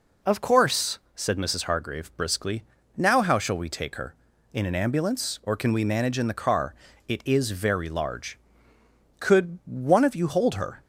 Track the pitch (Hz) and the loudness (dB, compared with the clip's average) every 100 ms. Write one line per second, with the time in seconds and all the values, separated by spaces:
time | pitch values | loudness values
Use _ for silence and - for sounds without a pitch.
0 | _ _ - 208 - 247 175 - - - | _ _ -2 -2 4 4 6 0 -4 -6
1 | _ - - 95 90 87 - 85 80 73 | _ -6 -2 -2 -2 -4 -2 -2 -2 -10
2 | 80 - 82 - 98 110 - _ _ - | -10 -6 -4 -4 -4 -8 -10 _ _ -2
3 | 185 254 190 117 - 90 85 - 73 - | 2 2 2 0 0 -4 -4 -6 -8 -6
4 | 62 _ _ _ _ 127 98 90 110 147 | -10 _ _ _ _ -4 -2 0 0 0
5 | 180 254 - - - 107 120 110 107 107 | -2 -2 -6 -6 -4 -2 0 2 0 0
6 | 127 127 117 110 - 101 69 - - - | 0 -2 -2 -2 0 0 -2 -8 -20 -20
7 | - 113 - 135 123 92 104 98 82 82 | -8 -6 0 0 0 -2 0 0 -2 -4
8 | 71 60 - - _ _ _ _ _ _ | -4 -6 -12 -16 _ _ _ _ _ _
9 | _ _ - 196 175 175 - 123 127 190 | _ _ 4 4 4 -12 -10 -6 4 6
10 | 277 165 170 180 233 101 - - | 4 2 0 2 2 0 -6 -8